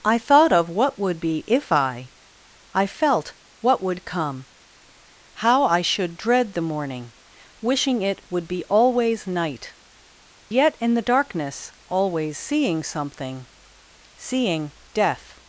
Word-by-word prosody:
I 220 +2 +4
thought 290 +7 +6
of 170 -1 +5
what 230 +11 0
would 185 -4 -2
be 160 -1 -2
if 250 +6 0
I, 130 -4 +1 0.6
I 195 +1 +2
felt 295 +7 0 0.3
what 245 -3 +3
would 185 -1 -3
come, 145 -7 -5 0.9
how 245 +5 +4
I 175 -8 +3
should 175 -1 0
dread 240 +1 +1
the 170 -2 -3
morning, 135 -6 -6 0.5
wishing 255 0 +1
it 195 0 -2
would 175 -2 -4
be 180 -1 -5
always 230 -1 +3
night, 170 -9 -5 0.8
yet 290 +5 +4
in 235 0 +1
the 235 -1 -1
darkness 185 - -1 0.2
always 170 -5 -1
seeing 275 - -1
something, 135 -4 -7 0.7
seeing 175 - -2 0.2
death. - - -1
185 Hz, 130 wpm, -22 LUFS, 160-240 Hz, 0.9 s, thought